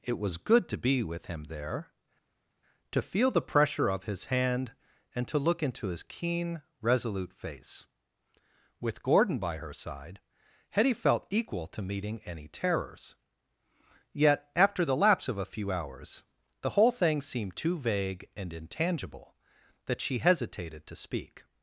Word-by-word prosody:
It 120 -1 -2
was 100 -5 -2
good 235 - +5
to - - -2
be 130 -1 +2
with 85 -3 -7
him 80 -3 -7
there, 75 -1 -6 1.0
to - - +2
feel 250 +8 +2
the - - +3
pressure 150 -4 +3
of 95 0 -2
his 95 -1 -3
hand, 125 -1 0 0.4
and 125 0 -2
to 150 - +2
look 165 +3 +1
into 125 -7 -2
his 85 -3 -4
keen, 170 -1 -3 0.2
resolute 115 -6 +1
face. - - -10 0.9
With - - -4
Gordon - - +5
by - - -3
her - - -9
side 80 +8 -9 0.5
Hetty 235 +6 +4
felt - - +2
equal 205 - -1
to 105 - -8
meeting 100 +3 -5
any 80 -4 -9
terrors. - - -2 1.0
Yet 145 -1 +4
after 190 0 +5
the 135 - +2
lapse 205 +1 +5
of 120 -6 -2
a 95 - -3
few 100 -2 -5
hours 80 -7 -6 0.4
the - - -1
whole 220 +4 +7
thing 165 -11 +2
seemed 115 -9 -3
too 170 +2 0
vague 100 - -2
and 90 -4 -6
intangible 155 - -4 0.5
that - - -1
she 125 - 0
hesitated 90 - +1
to - - -9
speak. - - -6
120 Hz, 155 wpm, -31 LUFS, -, 1.0 s, whole